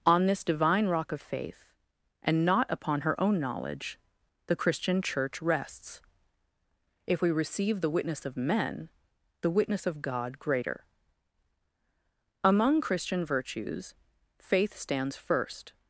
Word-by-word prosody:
On 170 +2 +7
this 195 0 +2
Divine 165 +5 +3
rock 165 -3 0
of 150 - -5
faith, - - -8 0.5
and 160 +1 +3
not 185 +3 +5
upon 150 -2 -1
her 155 +2 0
own 200 +1 +4
knowledge, 120 - -5 0.5
the 175 - +2
Christian 185 +3 +1
Church 135 0 -2
rests. 160 -4 -2 1.1
"If 180 -3 +1
we 175 - +4
receive 195 +6 0
the 160 - +1
witness 160 -1 -2
of 140 -2 -7
men, 160 - -1 0.5
the 170 - +2
witness 205 +1 +1
of 155 -5 -3
God 125 0 -4
greater." 130 -5 -2 1.6
Among 225 +11 +6
Christian 180 - -1
virtues 135 -5 -4 0.4
faith 195 +2 +1
stands 135 0 -3
first. - - -3
165 Hz, 130 wpm, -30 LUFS, 145-190 Hz, 1.6 s, On